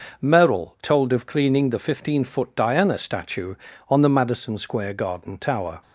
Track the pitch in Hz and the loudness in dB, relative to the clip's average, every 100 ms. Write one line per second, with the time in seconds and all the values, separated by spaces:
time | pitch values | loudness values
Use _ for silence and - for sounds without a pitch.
0 | - - 135 170 170 98 - _ - 147 | -20 -6 4 6 6 2 -4 _ 0 2
1 | 131 123 - 151 139 135 139 113 - 147 | 2 0 0 0 2 2 2 -2 -4 -4
2 | - 147 127 - 120 - 113 143 196 107 | -2 -2 -2 -4 -4 -2 0 2 2 -2
3 | - 95 85 - 92 95 - - - 139 | -6 -8 -6 -8 -8 -12 -18 -20 0 4
4 | 147 139 120 113 - 107 - 117 101 101 | 4 4 0 -2 -6 -8 -6 -6 -6 -4
5 | 101 90 101 95 - 120 87 82 _ | -6 -6 -10 -6 -4 -4 -6 -10 _